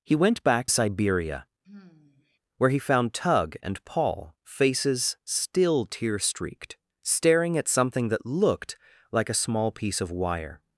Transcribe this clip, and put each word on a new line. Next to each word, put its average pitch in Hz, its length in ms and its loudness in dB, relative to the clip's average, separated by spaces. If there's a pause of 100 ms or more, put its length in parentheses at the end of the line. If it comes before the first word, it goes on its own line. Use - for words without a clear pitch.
He 151 120 2
went 196 280 2
back 127 260 2
Siberia, 95 760 0 (1120)
where 127 120 2
he 139 100 0
found 123 340 0
Tug 104 500 0
and 95 220 -6
Paul, - 500 -4 (100)
faces 131 800 0
still 165 640 0
tear 107 320 -4
streaked, - 580 -6 (240)
staring 165 560 2
at 135 120 -2
something 127 400 0
that 107 180 -2
looked 147 500 0 (340)
like 110 180 0
a 113 140 -2
small 110 280 0
piece - 300 -4
of 87 100 -4
wire. 87 500 -4 (160)